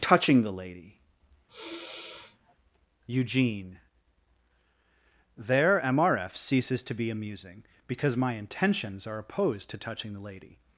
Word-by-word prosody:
'Touching 170 -8 +7
the 105 -2 -3
lady, 90 -2 -14 2.1
Eugene.' 120 -6 -1 1.6
'There 160 +10 +4
M 130 0 +1
R - - +4
F 90 0 -9
ceases 130 +3 +3
to 130 - -6
be 115 0 -4
amusing, 105 -1 -10 0.2
because 125 0 -1
my 125 -1 0
intentions 110 - -2
are 110 0 -8
opposed 110 - -3
to - - -9
touching 110 -2 -8
the 100 - -13
lady. 100 -2 -16
115 Hz, 115 wpm, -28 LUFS, 100-130 Hz, 2.1 s, Touching